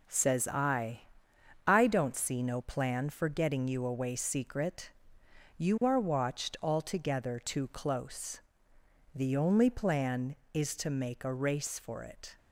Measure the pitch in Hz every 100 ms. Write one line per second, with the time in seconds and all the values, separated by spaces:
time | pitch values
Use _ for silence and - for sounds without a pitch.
0 | - - 139 127 - 139 143 131 113 117
1 | - - _ _ - - - 202 240 208
2 | 139 - - 127 123 123 - - 131 123
3 | 143 - 156 147 160 139 127 131 123 123
4 | 127 123 - 139 123 143 165 - - -
5 | - - - - - - 165 220 254 262
6 | 196 143 123 - - - 160 156 - 190
7 | 151 135 123 120 - 147 131 - 151 131
8 | 71 - - - _ _ _ - _ _
9 | - 131 131 135 165 208 247 - 202 147
10 | 131 127 127 147 _ 156 147 - 156 139
11 | 123 120 135 131 139 143 143 - - 117
12 | 117 - - - _